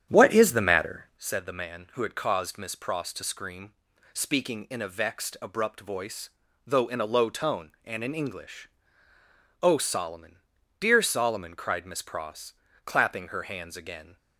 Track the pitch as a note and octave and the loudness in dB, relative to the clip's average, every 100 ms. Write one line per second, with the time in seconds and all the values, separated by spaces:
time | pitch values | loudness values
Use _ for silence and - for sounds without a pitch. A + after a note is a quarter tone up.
0 | _ F3+ - G#3+ G#3+ A#2 F#2 E2 - - | _ 8 10 10 6 6 6 6 4 -10
1 | - _ - G2+ F2+ F2+ F2 E2+ F#2 - | -18 _ -6 -6 -6 -10 -10 -12 -14 -6
2 | G#2+ - A#2+ F#2+ F2+ - F#2 - - F2+ | -6 -4 0 0 -2 -8 -12 -10 -4 -4
3 | - - - - F#2+ F2+ G#2 _ _ _ | -6 -8 -8 -8 -10 -10 -16 _ _ _
4 | _ - - C#3+ B2+ A2 - B2+ G2+ F#2 | _ -8 0 0 -2 -10 -8 -8 -8 -2
5 | G#2+ - - - G#2+ A2+ A2 - G2+ F#2+ | -4 -4 -10 -10 -8 -2 -4 -4 -10 -8
6 | G2+ - - _ _ _ - C#3 A#2+ B2 | -8 -12 -16 _ _ _ 0 0 0 -2
7 | G#2+ A#2+ A2+ - D#3 G#2 D#2+ _ - A2+ | 2 2 2 0 -4 -4 -8 _ -12 -8
8 | A#2+ D#3 C#3 F#2 - - - _ _ _ | -6 -4 -6 -8 -14 -18 -20 _ _ _
9 | _ _ _ _ _ _ F3 D3+ - F#2+ | _ _ _ _ _ _ 4 4 0 -4
10 | E2+ E2 D#2+ E2+ _ _ _ _ A3 A#3 | -6 -12 -20 _ _ _ _ _ 4 4
11 | - B2 A#2 G#2+ E2+ E2+ - F2+ F2+ E2+ | 4 2 0 0 -8 -10 -4 -4 -4 -12
12 | - F2 D#2 - - _ _ _ - D3 | -8 -8 -8 -12 -18 _ _ _ -2 2
13 | A2+ G2+ F2 F#2+ - F#2+ E2+ F2+ E2+ E2 | 2 -2 -10 -10 -8 -10 -10 -14 -12 -14
14 | D#2+ F#2 _ | -16 -20 _